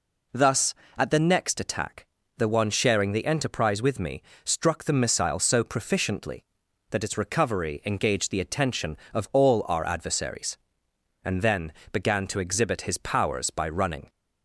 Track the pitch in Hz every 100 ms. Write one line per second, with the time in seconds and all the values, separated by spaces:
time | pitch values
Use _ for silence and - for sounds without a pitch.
0 | _ _ _ 123 139 131 - - - -
1 | 131 151 165 180 - - 95 - 73 -
2 | _ _ _ - 110 113 107 - 131 107
3 | 98 107 143 156 - - 113 104 131 123
4 | 82 67 _ - - - 165 156 - 143
5 | 120 - 85 76 - 123 110 113 - 190
6 | - 104 - 62 _ _ _ _ _ 107
7 | 101 - 104 165 143 101 80 73 104 101
8 | 113 101 - 98 87 - 135 - 78 76
9 | - 113 101 135 139 110 - 82 80 85
10 | 87 - 67 - - - _ _ _ _
11 | _ _ 95 92 110 98 80 - - 107
12 | 110 101 95 101 90 98 117 90 - 90
13 | - 131 90 64 - - 80 82 95 71
14 | - _ _ _